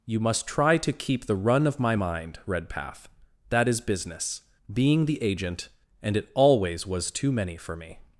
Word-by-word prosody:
You 110 -1 -2
must 115 0 0
try 155 +2 +4
to 155 -2 -1
keep 130 -2 -3
the 105 - +1
run 120 +9 +3
of 145 -1 -2
my 115 -2 +2
mind, 85 -5 -3
Redpath 85 -4 -7 0.4
that 120 0 +3
is 120 -2 +2
business, 90 -8 -4 0.3
being 145 +7 +4
the 150 -4 -2
agent, 95 -4 -3 0.3
and 105 0 -2
it 105 - -2
always 115 -11 +4
was 90 -2 -3
too 140 +8 -1
many 95 -8 -3
for 80 0 -10
me.... 80 -1 -16
110 Hz, 185 wpm, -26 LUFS, 90-130 Hz, 0.4 s, try